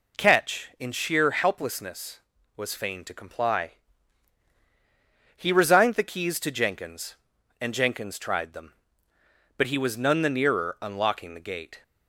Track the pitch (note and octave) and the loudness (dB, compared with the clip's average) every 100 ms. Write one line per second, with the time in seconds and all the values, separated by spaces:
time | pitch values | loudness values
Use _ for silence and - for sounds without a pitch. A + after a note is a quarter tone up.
0 | _ - G#3 B2+ - - - _ B2 B2 | _ 2 6 6 2 -12 -12 _ -8 -6
1 | - D#3+ D3+ - F3 - C3+ - F#2+ F2 | 0 4 4 4 0 0 -6 -6 -10 -12
2 | - - _ _ _ - G#2 - G2+ F#2 | -14 -16 _ _ _ -12 -10 -6 -6 -6
3 | E2 - F#2+ - A#2 G#2+ E2 _ _ _ | -12 -16 -14 -2 0 0 -2 _ _ _
4 | _ _ _ _ _ _ _ _ _ _ | _ _ _ _ _ _ _ _ _ _
5 | _ _ _ _ F3+ F3+ D#3+ F3+ A#3 A3+ | _ _ _ _ 2 4 8 8 8 2
6 | G#3 F#3 F3 E3 D#3 B2 A2 F#2 E2+ E2 | -4 -4 -4 -2 -6 0 0 0 -12 -12
7 | - - _ _ _ _ A#2+ A#2 B2+ A#2+ | -14 -16 _ _ _ _ -6 0 0 0
8 | G#2 - - F2+ E2 E2 D#2+ _ _ _ | -10 -8 -4 -4 -4 -12 -18 _ _ _
9 | _ _ _ _ _ - C3 C#3 C3 A2 | _ _ _ _ _ -4 -2 0 -2 0
10 | C3 D#3+ D#3 C3 C#3+ G#2 E2+ - G#2+ G2+ | 0 2 2 2 2 2 -2 -6 -10 -2
11 | G#2+ - F2+ E2+ F2+ F2 D#2+ - _ _ | -2 -2 -10 -14 -10 -10 -12 -20 _ _